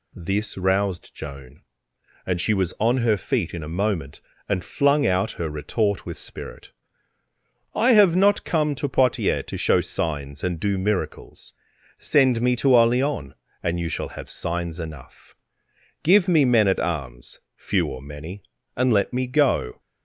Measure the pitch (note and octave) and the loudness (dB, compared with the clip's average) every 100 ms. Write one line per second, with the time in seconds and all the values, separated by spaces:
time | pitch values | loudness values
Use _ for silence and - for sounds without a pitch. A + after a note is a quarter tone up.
0 | _ - E2+ G2+ - - F#2 F#2+ G2+ F2 | _ -10 0 0 0 -2 2 2 0 -4
1 | - - D2 C#2 B1+ C2+ _ _ _ _ | -12 -10 -8 -8 -14 -18 _ _ _ _
2 | _ _ - F2+ - G2 F2 - A2+ B2+ | _ _ -4 -2 0 0 0 0 0 2
3 | A#2 G#2 - B2+ E2+ E2 D#2 F2 G#2+ F2+ | 2 0 2 0 0 -6 -4 0 0 0
4 | C#2 - _ _ - G2 - - C#3 D3+ | -6 -14 _ _ -4 -4 -4 2 2 4
5 | A#2 F#2 G#2+ - D#2+ D2+ - - G#2 G2 | 2 0 -2 -4 -4 -4 -6 0 0 0
6 | - D#2+ - - C2+ A#1 - _ _ _ | -6 -8 -8 -8 -10 -12 -20 _ _ _
7 | _ _ _ _ _ _ _ - B3 A3 | _ _ _ _ _ _ _ 0 4 6
8 | F#3+ E3 D3+ D3 - E3 D3+ C#3+ C#3 - | 6 6 4 2 -2 0 0 -2 -2 2
9 | B2+ - G2 D2 - F#2+ - F#2+ - - | 2 2 0 0 -4 -4 2 2 2 0
10 | E2+ D2 C#2 C#2+ F#2 E2 G2+ F#2+ G2 G2 | 0 -2 -6 -4 -2 0 0 0 0 0
11 | D#2 - B1 - - _ _ _ _ _ | -2 -10 -14 -16 -18 _ _ _ _ _
12 | - D3 C3 A#2 B2 B2 C#3 A#2+ A#2 B2 | 2 4 4 2 0 2 4 4 4 2
13 | C#3 A2+ C2+ - _ _ F2+ F2 E2+ - | -2 -4 -8 -16 _ _ -4 -2 -2 -4
14 | D2+ - C#2 - E2+ F2 F2 E2+ D#2+ C#2+ | -6 -8 -6 -4 -2 -2 -2 -4 -6 -8
15 | - - - _ _ _ _ _ _ _ | -14 -20 -20 _ _ _ _ _ _ _
16 | - G3 F3+ E3 B2+ A#2+ G2+ F#2+ D2 D#2+ | 2 4 4 2 4 4 2 2 0 -2
17 | C2 A#1+ - - _ _ - G2 D#2 C2 | -6 -12 -14 -14 _ _ -4 -2 -2 -6
18 | C#2+ D2 D#2 G2+ _ _ _ - B2+ G#2 | -8 -8 -8 -10 _ _ _ -4 2 2
19 | G2 B2 B2+ D3 C3+ D#2+ B1 - _ _ | 0 -4 -2 2 2 0 -4 -12 _ _